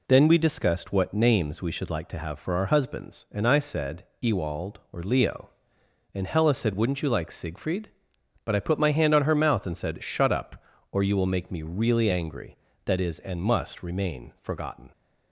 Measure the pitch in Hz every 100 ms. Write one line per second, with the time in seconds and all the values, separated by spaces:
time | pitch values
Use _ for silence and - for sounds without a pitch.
0 | - 131 151 165 156 - 92 82 - 98
1 | 90 104 117 110 76 78 87 - 87 80
2 | 80 85 80 73 - 90 95 151 131 60
3 | 50 - - 104 113 147 - 82 67 82
4 | - _ 117 98 78 76 95 - _ -
5 | 90 131 98 - - _ _ _ _ _
6 | _ 98 92 160 160 135 113 90 117 139
7 | 143 107 82 - 82 87 156 185 214 _
8 | _ _ _ _ - 101 - 151 151 147
9 | 156 151 143 151 156 117 92 85 87 80
10 | - - 135 78 - - _ _ _ 101
11 | 98 98 92 92 - 87 78 90 113 117
12 | 110 90 82 69 50 - _ _ - 92
13 | 87 82 95 87 98 104 - - 87 90
14 | 95 65 60 _ - 82 73 - 65 _
15 | _ _ _